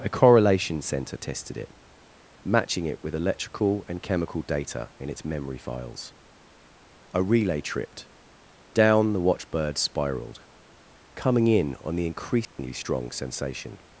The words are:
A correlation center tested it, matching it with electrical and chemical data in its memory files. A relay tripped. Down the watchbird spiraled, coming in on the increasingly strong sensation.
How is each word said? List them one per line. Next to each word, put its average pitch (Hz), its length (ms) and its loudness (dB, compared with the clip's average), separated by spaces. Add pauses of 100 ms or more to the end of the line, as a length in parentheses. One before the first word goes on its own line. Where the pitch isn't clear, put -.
A 113 60 -2
correlation 104 720 6
center 69 340 -6
tested - 420 -10
it, - 180 -12 (680)
matching 98 420 0
it 76 180 -4
with 78 100 -6
electrical 98 760 -2
and 90 140 -6
chemical 85 400 -2
data 69 560 -4
in 67 120 -8
its 69 140 -10
memory 71 360 -6
files. 62 560 -10 (960)
A 92 80 2
relay 95 400 2
tripped. - 460 -8 (680)
Down 110 400 6
the 95 80 0
watchbird 80 560 0
spiraled, 64 640 -4 (720)
coming 123 320 2
in 92 380 4
on 85 140 -4
the 85 100 -2
increasingly 80 680 -4
strong 62 380 -4
sensation. 65 720 -8 (180)